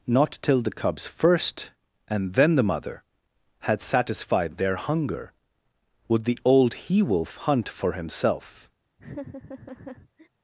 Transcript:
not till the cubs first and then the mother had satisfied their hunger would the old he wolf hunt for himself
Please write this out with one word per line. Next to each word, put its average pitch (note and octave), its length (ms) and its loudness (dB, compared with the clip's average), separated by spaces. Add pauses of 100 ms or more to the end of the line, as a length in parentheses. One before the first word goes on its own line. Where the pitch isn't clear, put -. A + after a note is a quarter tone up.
not B2+ 340 2
till C3 200 2
the A2 100 -2
cubs - 360 -4
first - 640 0 (360)
and F#2+ 260 -2
then D3 220 6
the C3+ 80 4
mother E2 400 -4 (580)
had A2 220 0
satisfied G2+ 760 -2
their F#2+ 180 0
hunger G#2 580 -4 (760)
would A2+ 160 2
the A#2+ 200 -2
old C3 300 6
he G#3 300 0
wolf F2+ 420 -2
hunt C3+ 240 0
for F#2 240 -4
himself F2 760 -4 (1800)